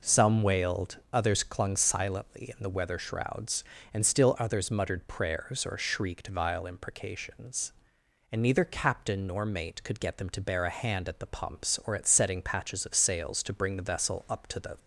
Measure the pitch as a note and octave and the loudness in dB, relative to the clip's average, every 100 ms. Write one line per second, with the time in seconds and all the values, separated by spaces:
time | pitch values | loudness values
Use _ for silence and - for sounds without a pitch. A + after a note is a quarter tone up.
0 | - - A2 A2 G2+ F#2 F2+ F#2 F2+ - | 4 6 8 8 4 4 2 0 -4 -8
1 | _ B2 A2 G2 - - G2 F#2+ - F#2+ | _ 2 4 2 0 0 2 4 2 2
2 | G2 F#2+ - - A#2 - G2+ F#2+ F2+ F2 | -2 -2 -6 -14 -14 -8 -4 -2 -2 -4
3 | - - - - - - - - - G#2+ | -4 -6 -6 -6 -4 -6 -6 -20 -6 0
4 | G#2 - B2+ - A2+ G#2 F#2 G#2+ F#2+ F2+ | 2 6 6 6 0 0 0 0 0 -2
5 | - - F2+ D#2+ - C3 - - - - | -6 -2 -2 -2 -4 -6 -4 -4 -4 0
6 | F#2+ F2 - F2+ E2+ E2+ F2 F2+ - - | -2 -4 -6 -2 0 -2 -6 -10 -12 -10
7 | G2 F#2+ - - A#2 - - - _ _ | -10 -8 -12 -14 -10 -6 -8 -10 _ _
8 | _ _ _ A2+ A#2+ C3+ F3 - C#3+ B2 | _ _ _ 2 4 4 2 0 0 0
9 | - G2 F#2+ F2+ G#2+ F#2+ E2 - - A2+ | -2 -2 -2 -2 -2 -2 -4 -8 -8 -4
10 | F2 - F#2+ - G2 F#2 F2 - - F#2+ | -4 -4 -8 -4 -2 0 -2 -2 -2 -2
11 | F2+ F2+ G2+ - - - - - - G2+ | -4 -8 -10 -6 -8 -6 -4 -4 -2 -2
12 | - - G2 F#2 - F#2+ - F#2+ - - | 4 4 4 0 -2 -4 -4 -8 -2 2
13 | - F2 D#2+ - - G#2 F#2+ F#2+ F#2 - | 2 0 -2 -4 -4 -2 -2 -2 -2 -2
14 | - E2+ - A2+ - A#2+ - - | -2 -4 -4 -8 -6 -8 -8 -12